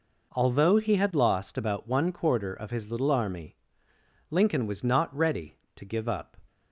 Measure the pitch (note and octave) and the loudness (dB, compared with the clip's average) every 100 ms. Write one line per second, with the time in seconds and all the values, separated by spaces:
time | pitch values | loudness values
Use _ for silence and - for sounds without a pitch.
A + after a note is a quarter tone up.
0 | _ _ _ - B2+ B2 D#3+ G#3+ G#3+ G3 | _ _ _ 0 0 4 4 4 2 2
1 | G3+ E3+ A#2 F#2+ - - G#2+ G2+ A2+ C3 | 2 2 2 2 -2 -4 -2 -4 -2 0
2 | E3+ E3+ E3 A#2+ G2 - G2+ A#2+ G#2 A#2 | 0 0 0 0 -2 -6 -6 -6 -4 -2
3 | C#3 C3+ G#2 F2+ D2+ _ _ _ _ _ | 0 0 0 -4 -10 _ _ _ _ _
4 | _ _ _ E3 G#3 C#3+ G#2+ G#2 B2 B2+ | _ _ _ 0 2 0 -2 -2 0 0
5 | E3 C#3 D#3+ A2 D2+ _ _ - G2+ A2+ | 0 0 0 0 -8 _ _ -18 -6 -4
6 | A2+ F2+ - - - _ _ | -2 -4 -6 -20 -20 _ _